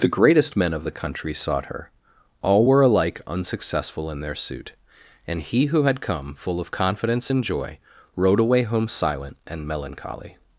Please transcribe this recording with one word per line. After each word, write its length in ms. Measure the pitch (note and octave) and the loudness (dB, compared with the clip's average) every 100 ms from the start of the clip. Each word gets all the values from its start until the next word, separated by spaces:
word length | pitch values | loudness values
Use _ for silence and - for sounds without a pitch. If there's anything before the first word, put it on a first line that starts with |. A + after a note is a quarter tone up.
The 60 | G#2 | 0
greatest 500 | F#2+ A#2 E3 C#3 G#2+ | 4 6 6 4 0
men 160 | F2 | 0
of 120 | D#2 | 0
the 100 | D#2 | -6
country 400 | - D#2 C#2 D#2 | -6 -8 -6 -6
sought 320 | D2+ - C#2+ | -4 -2 -2
her, 260 | - - - _ _ _ _ _ | -4 -12 -14 _ _ _ _ _
all 240 | F#2 G2+ | 2 4
were 180 | A#2+ C3+ | 6 6
alike 380 | C3+ G2+ E2+ - - | 6 4 0 -4 -6
unsuccessful 840 | F2+ F2+ - - D#2+ D2 - D#2 | -4 -4 -4 -2 -2 -4 -6 -6
in 80 | D2 | -6
their 160 | D2+ C#2+ | -6 -6
suit, 380 | - C2 - _ _ _ - _ - | -6 -8 -12 _ _ _ -20 _ -8
and 160 | E2+ | -6
he 240 | D#2 A#2+ C#3+ | -2 0 2
who 180 | D#3 | 2
had 180 | C#3 C3+ | 2 0
come 340 | - D#2+ C#2 C#2+ | -4 -4 -6 -8
full 240 | - F2 | -4 -4
of 100 | E2+ | -4
confidence 640 | - F#2+ G#2+ A2+ A#2+ - | -2 0 0 -2 -2 0
and 120 | C3+ | -2
joy, 380 | A2 D#2 C2 - _ - _ - | 0 -4 -4 -10 _ -20 _ 2
rode 240 | F#2+ G#2 | 4 6
away 220 | A2+ B2+ | 4 4
home 260 | A2+ A2+ A2+ | 2 0 0
silent 480 | - D#2+ C#2 C#2 - - | 0 0 -2 -8 -14 -10
and 180 | D#2+ | -8
melancholy. 720 | D2+ D#2 C#2 - - A1 - - _ | -4 -6 -6 -10 -10 -10 -12 -18 _